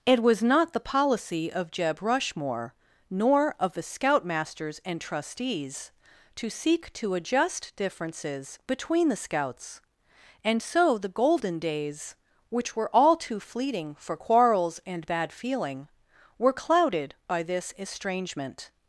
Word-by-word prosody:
It 250 -1 +6
was 230 -3 +5
not 305 +8 +5
the 230 - 0
policy 230 - 0
of 180 -1 -3
Jeb 160 -2 -2
Rushmore 145 - -1 0.4
nor 280 +9 +4
of 185 -3 0
the 170 - -6
scoutmasters 160 - 0
and 175 -2 -5
trustees 150 - -6 0.4
to 230 - -6
seek 330 +8 0
to 210 -5 -3
adjust 255 - 0
differences 160 -7 -6
between 325 +5 +1
the 255 - +1
scouts 145 -9 -5 0.6
and 225 +2 +2
so 335 -7 +4
the 205 -2 -7
golden 230 - +2
days 150 -2 -5 0.3
(which 240 +1 -3
were 220 -1 -2
all 285 +10 +8
too 240 -10 -6
fleeting 215 - -5
for 160 +3 -8
quarrels 205 -6 +4
and 175 -3 -8
bad 165 -2 -2
feeling) 155 - -5 0.5
were 260 +5 +4
clouded 315 - +2
by 175 -2 0
this 180 +1 -4
estrangement. 185 - -6
195 Hz, 135 wpm, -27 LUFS, 160-255 Hz, 0.6 s, all